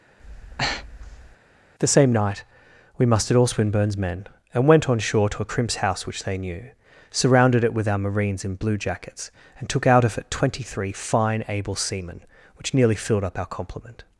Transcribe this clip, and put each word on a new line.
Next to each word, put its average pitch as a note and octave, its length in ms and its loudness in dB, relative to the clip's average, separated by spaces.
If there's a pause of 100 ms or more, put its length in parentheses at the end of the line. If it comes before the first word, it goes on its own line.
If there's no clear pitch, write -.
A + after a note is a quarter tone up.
(1800)
The D3 80 2
same C#3 240 6
night, G#2 320 0 (540)
we C3 80 4
mustered A#2+ 320 4
all B2 80 6
Swinburne's G#2+ 540 0
men, F#2 320 -6 (240)
and B2+ 160 2
went D#3+ 200 6
on A#2 120 0
shore G#2 300 0
to - 120 -8
a - 80 -8
crimp's - 280 -4
house F#2+ 300 -4
which - 200 -10
they F#2+ 120 -4
knew, F#2+ 280 -8 (460)
surrounded B2 520 4
it A2+ 100 2
with G#2+ 140 -2
our G2+ 120 0
marines G2+ 460 -2
in F#2+ 120 -6
blue G#2+ 200 -2
jackets, - 540 -10 (260)
and B2 120 -12
took - 180 -2
out B2 160 6
of A2+ 160 -2
it - 120 -14
twenty - 340 -4
three G2 260 -8
fine A2 560 -2
able G2+ 300 -6
seamen, F2+ 480 -8 (340)
which - 160 -6
nearly A#2 220 4
filled G#2 260 -2
up F#2 160 -6
our F2 80 -8
complement. - 560 -14 (160)